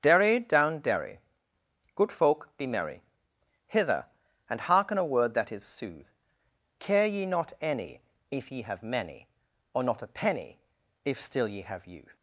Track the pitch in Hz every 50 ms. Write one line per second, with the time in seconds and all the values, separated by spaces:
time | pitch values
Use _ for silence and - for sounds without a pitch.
0 | - 143 165 185 202 214 226 247 233 - 156 147 147 156 160 151 131 131 104 85
1 | 65 50 - - _ _ _ _ _ _ _ _ _ _ _ _ _ _ _ -
2 | 202 - - - 165 147 151 151 - - _ - 139 127 117 101 82 76 65 -
3 | _ _ _ _ _ _ _ _ _ _ _ _ _ _ - 220 190 143 95 69
4 | - _ _ _ _ _ _ _ _ _ 120 107 - - 175 190 202 - 214 196
5 | 180 151 135 120 120 120 113 117 107 - 113 98 - - - - 127 98 85 78
6 | - _ _ _ _ _ _ _ _ _ _ _ _ _ _ _ - - 202 202
7 | 214 214 202 202 190 185 180 170 160 - - _ 156 156 147 120 92 76 62 -
8 | _ _ _ _ _ _ 143 135 - - 135 127 107 110 101 92 113 110 127 123
9 | 98 82 67 - - _ _ _ _ _ _ _ _ _ _ 127 127 123 110 -
10 | 117 - _ - 196 214 170 117 80 - - _ _ _ _ _ _ _ _ _
11 | _ 143 131 - - - - 135 120 107 101 98 90 - 98 90 - 90 90 76
12 | - - - _